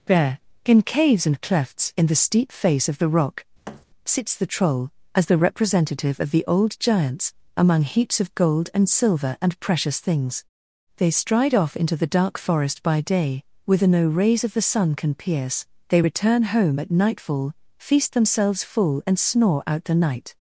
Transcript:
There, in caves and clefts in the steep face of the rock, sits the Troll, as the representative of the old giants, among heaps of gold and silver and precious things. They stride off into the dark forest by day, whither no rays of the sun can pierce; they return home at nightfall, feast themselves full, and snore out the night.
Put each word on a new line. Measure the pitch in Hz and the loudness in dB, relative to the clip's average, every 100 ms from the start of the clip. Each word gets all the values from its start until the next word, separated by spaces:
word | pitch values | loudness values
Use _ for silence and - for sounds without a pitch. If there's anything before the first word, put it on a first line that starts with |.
There, | - 180 139 131 - - | 2 2 2 -4 -14 -8
in | - 226 | 4 4
caves | - 277 311 208 160 | 4 0 2 2 0
and | 139 | -2
clefts | - 175 131 - - | -2 -2 -2 -6 -6
in | - 160 | 0 0
the | |
steep | 160 - 220 254 | 0 0 0 -2
face | - 185 139 - | -2 0 0 -2
of | 143 | -2
the | 165 | 0
rock, | 165 139 - - - - - _ - | 0 -2 -6 -20 -18 -18 -18 _ -14
sits | - - 220 - | -6 -6 -6 -6
the | 185 | -6
Troll, | - 175 127 131 - - | 0 0 0 -4 -12 -4
as | - 170 | -2 2
the | 170 | 2
representative | 175 - 214 180 156 143 143 139 | 2 0 0 0 0 -2 -4 -2
of | 147 | 0
the | 160 - | 0 0
old | 175 214 - | 0 -2 -2
giants, | - 208 139 127 - - - - | -2 0 0 -4 -10 -10 -10 0
among | 180 165 | 2 4
heaps | 143 233 240 - | 0 -2 -2 -4
of | 185 | -4
gold | - 170 156 170 | 0 0 0 -2
and | 196 196 | 0 0
silver | - 233 160 139 131 | 2 0 0 -2 -2
and | 185 - | -4 -2
precious | - 160 151 - | -4 -2 -2 -4
things. | - 156 131 - _ _ _ _ _ _ | -2 -2 -2 -6 _ _ _ _ _ _
They | 175 | -2
stride | - - 226 277 | 0 -2 0 2
off | 240 156 - | 2 0 -2
into | 165 151 | -2 -2
the | 160 | 0
dark | 180 185 - | 0 -2 -4
forest | - 160 143 - | -2 0 -2 -4
by | 165 156 | -2 -2
day, | 151 190 147 131 _ - - | 0 -2 -2 -4 _ -14 -2
whither | 190 185 | 2 4
no | 175 165 | 4 2
rays | 160 208 226 | 2 2 0
of | 233 | -2
the | 226 | -4
sun | - 226 170 147 | -2 0 0 0
can | 160 | -4
pierce; | 143 - 151 131 - - - _ | -4 -4 -4 -4 -8 -12 -20 _
they | 175 | 2
return | 160 - 214 233 | 2 0 0 2
home | 214 226 175 139 | 0 2 2 0
at | 147 | 0
nightfall, | 175 208 - - 143 139 - - _ | 0 0 -2 -6 -4 -4 -8 -20 _
feast | - 285 - | -2 0 0
themselves | 247 220 - 202 190 | 0 0 0 0 -2
full, | - - 175 139 185 | -4 -2 0 0 -2
and | 190 | -2
snore | - 240 220 143 - | 0 2 2 0 -2
out | 156 | -6
the | - 165 | 0 0
night. | 165 123 - - _ | 0 -2 -10 -20 _